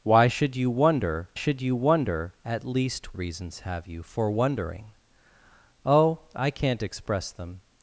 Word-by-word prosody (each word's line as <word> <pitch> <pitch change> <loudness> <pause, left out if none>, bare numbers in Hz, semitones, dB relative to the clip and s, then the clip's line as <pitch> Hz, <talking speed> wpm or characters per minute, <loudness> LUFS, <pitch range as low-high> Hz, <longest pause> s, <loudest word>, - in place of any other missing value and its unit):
"Why 115 +2 +8
should 130 +2 0
you 125 -1 +1
wonder 120 - +2
should 145 -3 -2
you 130 -1 0
wonder 120 - +2
at 115 -1 -4
least 130 -1 -2
reasons 85 -2 -8
have 90 -2 -8
you 85 -1 -11
for 105 +6 -2
wondering?" 110 -4 -1 1.0
"Oh, 155 +4 +6 0.2
I 135 +3 0
can't 125 -6 -1
express 100 - -4
them. 90 +1 -13
115 Hz, 145 wpm, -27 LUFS, 90-130 Hz, 1.0 s, Why